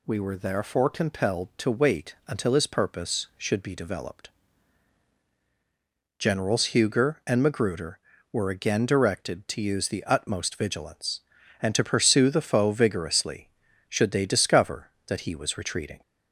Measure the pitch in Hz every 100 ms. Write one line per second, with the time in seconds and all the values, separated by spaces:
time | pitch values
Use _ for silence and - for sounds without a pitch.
0 | - 107 98 95 95 95 - 131 135 -
1 | 160 - 110 90 92 - 135 113 143 85
2 | - - - 107 123 143 - - 98 90
3 | 85 - - _ - 104 101 87 87 87
4 | 62 - - _ _ _ _ _ _ _
5 | _ _ _ _ _ _ _ _ _ _
6 | _ _ 110 95 95 113 - 123 107 120
7 | 135 156 - 123 147 143 104 85 82 -
8 | _ _ _ 123 98 95 107 104 123 139
9 | 117 92 - 90 - - 101 98 - 101
10 | - - - 92 - - 104 - 78 -
11 | - - _ _ - - 127 - 107 123
12 | - 143 131 156 - 117 104 104 113 95
13 | 78 - - - - _ _ _ _ -
14 | 107 104 98 127 - 147 98 69 - _
15 | - 95 - 78 73 - - 90 76 71
16 | _ _ _